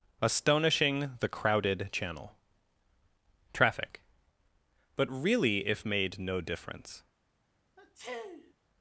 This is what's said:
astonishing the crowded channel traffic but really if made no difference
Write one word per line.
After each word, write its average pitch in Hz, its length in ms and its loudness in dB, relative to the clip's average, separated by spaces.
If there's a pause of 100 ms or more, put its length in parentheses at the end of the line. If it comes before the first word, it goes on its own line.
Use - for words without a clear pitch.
(240)
astonishing 143 960 2
the - 100 0
crowded 98 600 0
channel - 440 -8 (1160)
traffic - 500 0 (920)
but 135 160 0
really 135 560 2
if 104 180 0
made 101 340 0
no 92 200 -2
difference - 640 -8 (1800)